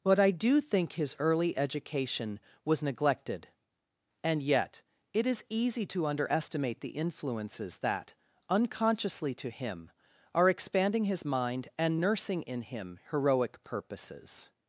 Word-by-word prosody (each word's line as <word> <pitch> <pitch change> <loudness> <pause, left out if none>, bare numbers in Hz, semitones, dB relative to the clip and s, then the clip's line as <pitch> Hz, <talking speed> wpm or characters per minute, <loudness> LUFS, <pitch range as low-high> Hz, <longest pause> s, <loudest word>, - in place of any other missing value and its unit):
But 195 0 +6
I 195 -1 +8
do 240 - +4
think 195 - +1
his 150 -5 -2
early 160 +3 +3
education 135 -6 -2 0.3
was 155 0 +3
neglected. 140 -1 0 0.8
And 160 -2 +2
yet 140 +1 +2 0.3
it 220 +3 +2
is 255 -4 0
easy 230 0 0
to 175 -4 -1
underestimate 145 -3 -1
the - - -6
influences 140 -9 -5
that, - - -2 0.4
unconsciously 210 - +1
to 125 - -6
him, 110 - -7 0.4
are 180 +2 +7
expanding 195 +4 +2
his 195 -5 -2
mind 125 -2 -1
and 160 0 +2
nursing 190 -2 +1
in 125 -1 -5
him 100 -7 -9
heroic 135 -5 +2
purposes. - - -10
155 Hz, 130 wpm, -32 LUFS, 130-195 Hz, 0.8 s, I